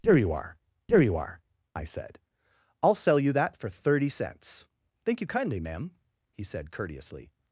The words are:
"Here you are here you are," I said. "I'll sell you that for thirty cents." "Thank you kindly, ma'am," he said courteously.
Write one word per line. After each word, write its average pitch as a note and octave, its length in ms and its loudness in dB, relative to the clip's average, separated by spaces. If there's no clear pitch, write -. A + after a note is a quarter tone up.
"Here G3+ 140 8
you G2 140 4
are - 260 -8
here G#3+ 140 8
you G2+ 140 4
are," - 260 -8
I D2+ 80 -8
said. - 340 -10
"I'll G3 140 4
sell D3+ 200 4
you C#3+ 160 2
that C#3+ 240 0
for A2 120 -8
thirty C#3+ 400 0
cents." - 580 -6
"Thank A#3 160 -2
you F#3+ 80 -6
kindly, F3+ 320 -2
ma'am," E2 320 -8
he G#2 100 -14
said D#2 300 -10
courteously. D2+ 580 -12